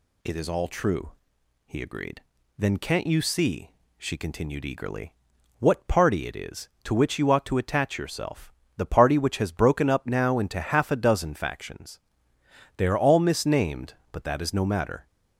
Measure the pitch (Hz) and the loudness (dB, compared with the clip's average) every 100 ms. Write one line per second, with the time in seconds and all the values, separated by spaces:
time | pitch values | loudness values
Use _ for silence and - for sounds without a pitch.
0 | _ _ - 80 80 85 87 - 104 85 | _ _ -8 -6 -4 -4 -4 -2 -2 -2
1 | - _ _ _ _ _ _ 73 - 53 | -4 _ _ _ _ _ _ -12 -10 -10
2 | 50 50 _ _ _ - 101 98 - 170 | -12 -14 _ _ _ -2 0 0 0 -2
3 | - 160 - - 147 78 - _ _ _ | 0 0 0 0 0 -2 -12 _ _ _
4 | - 76 82 - 78 71 71 64 50 52 | -10 -6 -8 -6 -8 -6 -8 -8 -10 -10
5 | 53 _ _ _ _ _ 123 - - 165 | -12 _ _ _ _ _ 2 2 0 4
6 | 180 92 60 50 50 - - _ - 110 | 4 2 -4 -10 -12 -14 -18 _ -2 0
7 | 147 - 143 135 - 131 - 147 135 - | 2 2 2 2 2 -4 -2 -4 -4 -8
8 | 69 - - - - _ _ - 95 - | -10 -10 -12 -12 -20 _ _ -8 2 6
9 | 123 147 135 - 101 82 117 139 139 135 | 8 6 0 -2 -4 4 4 4 2 0
10 | 120 127 127 127 101 95 - 151 - 135 | 0 -2 0 0 -2 -4 0 -2 0 2
11 | 117 104 82 73 76 - - - - - | 2 2 -2 -6 -8 -8 -16 -16 -18 -20
12 | _ _ _ _ _ - - - 92 101 | _ _ _ _ _ -20 -20 -2 0 4
13 | 123 165 170 160 147 147 87 65 64 - | 6 6 4 0 2 2 2 -4 -12 -18
14 | _ 73 76 73 82 98 95 101 - - | _ -10 -6 -6 -2 -2 0 -2 -4 -10
15 | _ _ _ | _ _ _